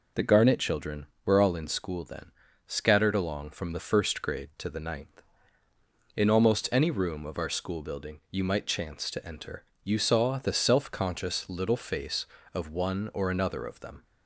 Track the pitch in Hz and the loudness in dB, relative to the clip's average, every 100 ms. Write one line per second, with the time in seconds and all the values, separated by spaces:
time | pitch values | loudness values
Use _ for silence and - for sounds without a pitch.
0 | _ - - 104 123 123 - 78 78 73 | _ -4 6 8 8 4 0 -4 -4 -8
1 | 71 _ - 98 101 85 78 - - 90 | -10 _ 2 4 4 2 -4 -4 -4 -6
2 | 80 - - _ _ _ _ - - 104 | -6 -14 -16 _ _ _ _ 0 4 4
3 | 107 101 85 73 73 - 87 82 - 107 | 4 2 -2 -4 -8 -8 -6 -6 2 2
4 | 98 - - 69 69 - 87 78 80 73 | 2 -4 -4 -6 -8 -10 -8 -6 -6 -8
5 | - - _ _ _ _ _ _ _ _ | -10 -20 _ _ _ _ _ _ _ _
6 | _ - 104 110 113 110 - 123 165 117 | _ 0 4 6 6 4 0 2 2 0
7 | 90 76 76 78 80 - - 85 76 71 | -2 -2 -6 -4 -4 -4 -4 -6 -6 -8
8 | 73 78 _ 95 92 98 - - 78 - | -8 -14 _ -4 0 -2 -2 -6 -6 -6
9 | - - - 78 - 82 _ _ 98 107 | -6 -6 -8 -12 -12 -14 _ _ -2 0
10 | - 117 123 131 98 - 113 135 - - | 4 4 2 0 -2 0 4 2 2 -4
11 | 92 87 90 - - 87 92 - - 78 | -4 -2 -4 -6 -6 -6 -2 -2 -2 -6
12 | 67 - - - - 95 78 80 92 95 | -4 -6 -8 -18 -10 -8 -6 -4 -2 -2
13 | 107 - 92 92 92 67 60 - - - | -4 -4 -2 0 0 -2 -8 -10 -16 -16
14 | _ _ | _ _